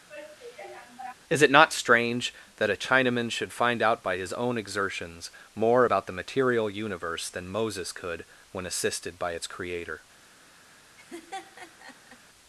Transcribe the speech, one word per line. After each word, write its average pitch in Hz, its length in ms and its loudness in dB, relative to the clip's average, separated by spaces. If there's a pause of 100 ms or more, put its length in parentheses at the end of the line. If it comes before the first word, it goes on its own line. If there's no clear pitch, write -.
(1300)
Is 147 140 4
it 135 80 8
not 151 220 10
strange 120 600 2 (220)
that 107 160 2
a 95 60 2
Chinaman 123 560 2
should 101 200 -6
find 120 300 2
out 113 180 2
by 92 160 -2
his 92 160 -6
own 120 240 -2
exertions 98 720 -6 (260)
more 117 300 6
about 101 240 4
the 98 60 -8
material 117 560 0
universe 92 640 -6
than 90 180 -10
Moses 98 440 -4
could 85 340 -8 (260)
when 92 140 -8
assisted 87 520 -4
by 87 140 -4
its 85 140 -8
Creator? 85 560 -8 (2500)